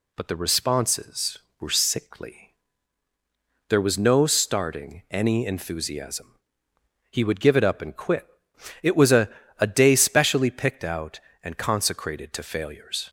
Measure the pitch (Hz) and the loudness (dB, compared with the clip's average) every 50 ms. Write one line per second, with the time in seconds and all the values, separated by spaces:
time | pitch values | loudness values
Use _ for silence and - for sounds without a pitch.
0 | _ _ _ - 101 - 90 82 87 85 - - - 127 127 127 113 - - - | _ _ _ -12 -8 -6 -6 -4 -2 -2 -2 0 0 0 0 0 0 0 -4 -4
1 | - - - - - - - - _ _ _ _ - 78 - - - - - - | -6 -14 -10 -8 -8 -8 -8 -12 _ _ _ _ -8 -4 -2 0 0 0 -2 -6
2 | - _ - - - - - - - _ _ _ _ _ _ _ _ _ _ _ | -8 _ -16 -16 -16 -16 -16 -20 -20 _ _ _ _ _ _ _ _ _ _ _
3 | _ _ _ _ _ _ _ _ _ _ _ _ _ _ 107 104 95 98 95 104 | _ _ _ _ _ _ _ _ _ _ _ _ _ _ 0 2 2 0 -2 2
4 | 104 117 127 139 151 156 - - - - - 101 90 82 - 76 71 69 73 85 | 4 4 6 4 4 2 2 -2 0 0 -2 -2 -2 -4 -6 -8 -12 -12 -16 -18
5 | _ _ - 98 107 113 110 113 127 104 95 90 - - 87 82 76 76 73 73 | _ _ -4 0 0 2 2 0 -2 -2 -6 -6 -6 -8 -8 -8 -6 -8 -8 -10
6 | 67 62 - - - _ _ _ _ _ _ _ _ _ _ _ _ _ _ _ | -10 -10 -12 -14 -14 _ _ _ _ _ _ _ _ _ _ _ _ _ _ _
7 | _ _ - 123 117 104 104 98 - 143 135 135 107 98 87 - 76 76 - - | _ _ -4 -2 0 0 -2 4 4 4 6 6 2 2 0 -2 -8 -12 -12 -8
8 | - - 175 - - _ _ _ _ _ _ _ - - - - - 160 - 160 | -2 -2 -2 -2 -4 _ _ _ _ _ _ _ -20 -20 -16 -4 -2 0 4 4
9 | 143 123 131 117 107 - - - _ _ _ - 113 110 98 - 131 139 135 127 | 6 6 6 4 4 2 -6 -20 _ _ _ -4 -4 0 4 6 6 6 6 6
10 | - - - 151 147 - - 139 131 120 - - - 131 - _ - 82 85 80 | 2 2 2 2 2 2 0 0 0 0 -2 -2 -4 -4 -4 _ -6 -6 -6 -6
11 | 80 76 - - _ _ _ _ - 87 82 - - - 110 104 - - - - | -8 -10 -14 -20 _ _ _ _ -12 -12 -10 -6 -2 -2 -2 0 0 -4 -4 -4
12 | - 80 78 73 69 69 - - 80 - - 82 78 73 73 - - - - - | -8 -8 -8 -8 -12 -12 -12 -12 -10 -8 -8 -8 -6 -8 -10 -16 -14 -10 -10 -10
13 | - - | -8 -8